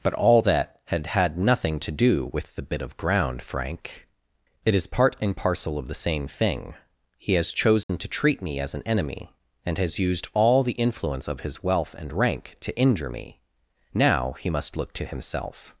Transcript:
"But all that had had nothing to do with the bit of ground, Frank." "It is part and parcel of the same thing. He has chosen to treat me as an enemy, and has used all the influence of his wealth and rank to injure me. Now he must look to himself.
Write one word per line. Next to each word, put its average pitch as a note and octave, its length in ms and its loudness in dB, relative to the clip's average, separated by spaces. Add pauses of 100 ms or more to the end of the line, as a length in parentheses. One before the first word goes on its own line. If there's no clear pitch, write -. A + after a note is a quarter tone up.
"But F#2 120 0
all A2+ 260 6
that E2 440 0
had D#2+ 220 -2
had E2+ 300 0
nothing F#2 440 0
to - 100 -4
do D2+ 420 2
with D2+ 220 -6
the D2 80 -8
bit C#2 180 -6
of C2 160 -10
ground, D#2+ 460 -2
Frank." - 640 -8 (580)
"It A2 80 4
is - 220 2
part C3 260 4
and G2+ 160 -2
parcel F2 400 0
of C2 100 -6
the - 160 2
same D2+ 240 0
thing. D#3+ 460 -2 (440)
He - 160 0
has E2+ 180 4
chosen A2 480 2
to - 80 -4
treat - 340 0
me D2+ 180 -4
as C#2 140 -4
an D2 100 -6
enemy, F#2 460 -2 (340)
and E2+ 140 -2
has F2 220 0
used F2+ 340 0
all A#2+ 300 4
the A#2+ 160 -4
influence E2 480 -2
of C#2 140 -6
his - 200 -4
wealth F2+ 320 0
and D2 200 -10
rank F#2 480 -2
to - 160 -4
injure G2 340 2
me. A1 300 -12 (520)
Now E2 460 0
he F#2+ 100 -4
must D2+ 260 -2
look D2 180 -4
to D#2 120 -4
himself. - 640 -4 (120)